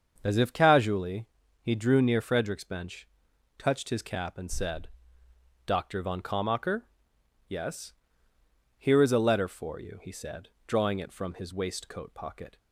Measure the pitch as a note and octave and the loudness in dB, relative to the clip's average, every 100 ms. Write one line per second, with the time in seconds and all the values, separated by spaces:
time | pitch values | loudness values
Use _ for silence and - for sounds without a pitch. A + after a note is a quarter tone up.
0 | _ _ G2+ G#2 B2 - D#3+ D3 G#2+ G2+ | _ _ 0 2 0 4 6 8 6 -2
1 | F2+ G2 A2+ _ _ _ - A2+ A#2 C3+ | -2 -6 -10 _ _ _ -2 0 4 6
2 | B2 A#2 - B2 G#2 F#2+ - F#2 F2 - | 6 2 2 0 0 -6 -8 -10 -10 -14
3 | - _ _ _ _ - - C3+ - A2+ | -20 _ _ _ _ -4 -2 -2 -4 -6
4 | - F#2+ F2 - F2+ - F2+ E2 - - | -4 -6 -6 -8 -6 -4 -4 -6 -10 -20
5 | - - - _ _ _ - - - G2 | -20 -20 -20 _ _ _ 0 0 0 -6
6 | F#2 F2+ - G2+ G#2 A#2 F3+ G#3+ - _ | -4 -4 -2 -2 0 -2 -2 -4 -8 _
7 | _ _ _ _ _ F2+ F2 - - _ | _ _ _ _ _ -6 -6 -8 -16 _
8 | _ _ _ _ _ _ _ _ - C#3 | _ _ _ _ _ _ _ _ 4 6
9 | C#3 A#2+ A2+ G#2+ F#2 - E2 D#2+ - - | 6 4 4 2 0 -6 -10 -10 -14 -14
10 | F#2 - - - - _ - A2+ G#2 G2 | -14 -12 -12 -12 -16 _ 0 2 2 0
11 | F2+ - F#2 E2+ F2+ F#2 F#2 - - F#2+ | -6 -8 -8 -6 -10 -4 -4 -6 -12 -12
12 | - - D#2 - E2+ _ _ | -12 -12 -12 -12 -18 _ _